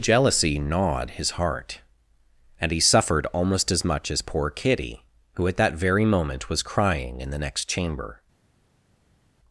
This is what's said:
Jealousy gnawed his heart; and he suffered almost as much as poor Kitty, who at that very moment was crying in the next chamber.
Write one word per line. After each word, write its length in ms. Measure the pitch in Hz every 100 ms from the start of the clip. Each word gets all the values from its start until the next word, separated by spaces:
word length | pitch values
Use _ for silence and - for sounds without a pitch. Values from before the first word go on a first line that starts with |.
Jealousy 560 | - 117 135 - 85 73
gnawed 540 | 71 85 92 65 64
his 220 | - -
heart; 480 | - 87 64 - - _ _ _ _ _ _ - -
and 140 | 82
he 80 | 82
suffered 460 | - 113 - 80 69
almost 360 | 87 90 95 -
as 140 | 90
much 260 | 87 73 -
as 120 | 73
poor 280 | - 78 73
Kitty, 540 | - 127 127 62 - _ _ _
who 120 | - 90
at 120 | 90
that 160 | 107
very 320 | 78 92 98 110
moment 420 | 95 76 67 -
was 140 | 80
crying 580 | - - 101 78 64 64
in 120 | 65
the 60 | 71
next 280 | 73 - -
chamber. 560 | - 85 69 52 - _ _ _ _ _ _ _ _ _ _ _ _ _